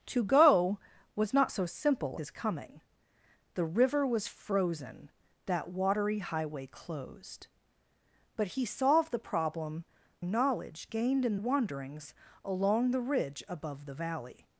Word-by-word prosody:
To 245 -2 +1
go 205 - +7 0.4
was 215 +1 0
not 275 0 +5
so 190 - -1
simple 285 - -1
his - - -7
coming. - - -5 0.7
The 175 - 0
river 255 - +3
was 230 -4 0
frozen, 170 -7 -3 0.4
that 175 -2 -1
watery 200 +3 0
highway 155 -6 -4
closed. 155 +6 -11 0.9
But 210 -4 -1
he 255 +5 -2
solved 280 +8 +3
the 235 - -1
problem 160 -4 -3 0.4
knowledge 225 - -1
gained 250 +4 +1
in 215 -4 +1
wanderings 150 - -3 0.3
along 205 +6 +2
the 260 - +1
ridge 245 - -2
above 145 -5 -8
the 140 - -9
valley. 165 -4 -7
195 Hz, 125 wpm, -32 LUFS, 160-245 Hz, 0.9 s, go